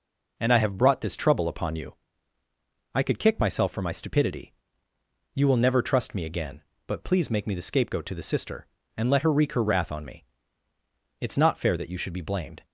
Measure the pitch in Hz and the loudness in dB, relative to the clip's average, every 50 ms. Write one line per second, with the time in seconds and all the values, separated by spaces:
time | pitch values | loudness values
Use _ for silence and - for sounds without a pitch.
0 | _ _ _ _ _ _ _ _ 113 117 123 110 110 104 98 92 123 135 135 - | _ _ _ _ _ _ _ _ 2 4 4 4 4 0 0 4 4 4 4 4
1 | - 98 - - - 156 143 - 85 82 78 - 92 80 82 80 69 - - _ | -2 -4 -4 0 2 2 2 2 0 -2 -2 -2 -4 -4 -4 -4 -8 -8 -14 _
2 | _ _ _ _ _ _ _ _ _ _ _ _ _ _ _ _ _ _ _ 123 | _ _ _ _ _ _ _ _ _ _ _ _ _ _ _ _ _ _ _ -4
3 | 139 - 113 - - 220 220 - 120 98 - - 104 92 - 107 95 87 82 - | -2 -2 -2 2 2 2 2 4 0 0 2 2 0 0 0 -4 -4 -2 -4 -4
4 | - 92 - 143 135 98 82 71 - - _ _ _ _ _ _ _ _ _ _ | -6 0 0 2 2 2 -2 -6 -12 -14 _ _ _ _ _ _ _ _ _ _
5 | _ _ _ _ _ _ _ 135 143 139 131 120 117 127 123 127 120 - - 127 | _ _ _ _ _ _ _ 0 2 4 4 4 4 4 4 2 2 2 0 0
6 | - - - 101 82 80 82 87 78 71 71 73 _ _ _ _ _ - 104 90 | 0 0 -4 -4 -6 -4 -4 -6 -6 -6 -10 -14 _ _ _ _ _ -6 -6 -6
7 | _ - 185 190 147 - 113 107 - 110 98 87 - - - 139 123 - - 85 | _ 0 0 0 2 0 -2 -2 -2 -2 -4 -4 -4 -2 0 0 0 0 -4 -6
8 | 78 - 95 85 - - - - - - 73 - - _ _ _ _ _ _ - | -6 -6 -8 -4 -2 -2 -2 -2 -2 -4 -8 -12 -12 _ _ _ _ _ _ -4
9 | 117 127 139 135 147 160 147 143 151 - - 127 110 101 95 92 82 - 78 76 | 0 0 0 2 2 2 2 2 2 2 0 0 0 2 2 0 0 -2 -6 -8
10 | 76 65 - - _ _ _ _ _ _ _ _ _ _ _ _ _ _ _ _ | -8 -12 -16 -18 _ _ _ _ _ _ _ _ _ _ _ _ _ _ _ _
11 | _ _ _ _ 135 110 - 139 151 160 - - - 110 90 82 82 - 90 87 | _ _ _ _ -6 -2 0 2 2 2 2 2 0 0 0 0 -4 -6 -6 -6
12 | - 98 85 92 80 85 98 92 76 71 80 78 _ _ | -6 -6 -6 -8 -6 -4 -6 -6 -6 -8 -14 -18 _ _